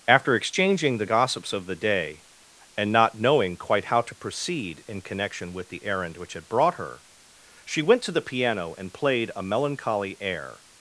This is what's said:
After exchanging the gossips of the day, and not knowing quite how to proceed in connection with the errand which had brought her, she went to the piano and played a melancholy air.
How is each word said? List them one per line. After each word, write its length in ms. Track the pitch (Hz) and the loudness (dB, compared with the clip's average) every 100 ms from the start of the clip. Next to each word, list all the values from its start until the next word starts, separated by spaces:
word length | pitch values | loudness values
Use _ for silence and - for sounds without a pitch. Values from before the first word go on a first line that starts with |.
| - | 8
After 280 | 135 - | 6 6
exchanging 600 | 117 - - 190 190 151 117 | 2 2 0 2 2 0 0
the 80 | |
gossips 500 | 101 110 127 - - | 2 2 2 -2 -4
of 140 | 104 90 | -6 -6
the 80 | |
day, 480 | 85 107 98 76 76 - - - - - - | -2 0 0 -2 -8 -20 -20 -20 -20 -12 -4
and 160 | 104 | 2
not 260 | 113 113 110 | 4 4 4
knowing 380 | 123 147 92 87 | 2 4 2 -4
quite 280 | - 104 | 2 2
how 160 | - 120 | 4 0
to 120 | - | 0
proceed 720 | - 120 - - 170 95 78 - | -8 -10 -6 -6 -4 -6 -10 -12
in 140 | 98 | -12
connection 520 | - 98 101 - 90 | -8 -4 -4 -4 -10
with 160 | 90 90 | -10 -10
the 140 | 87 | -10
errand 340 | 104 95 87 85 | -4 -4 -4 -8
which 180 | 87 | -12
had 120 | 85 80 | -12 -2
brought 280 | 113 165 | 2 2
her, 280 | - 76 60 - - - - - - | 0 -12 -12 -20 -20 -20 -20 -20 -20
she 160 | - - | -6 -2
went 220 | 156 240 | 4 4
to 80 | 226 | 4
the 100 | 175 | -4
piano 540 | - 127 123 104 82 80 | -2 -2 0 0 -4 -8
and 160 | 92 | -12
played 380 | - 143 123 113 | -2 0 0 -2
a 80 | - | -6
melancholy 760 | 95 107 143 139 - 107 98 92 | -2 0 -2 -4 -2 -2 -4 -6
air. 420 | 98 85 67 55 - - | -6 -6 -8 -16 -20 -20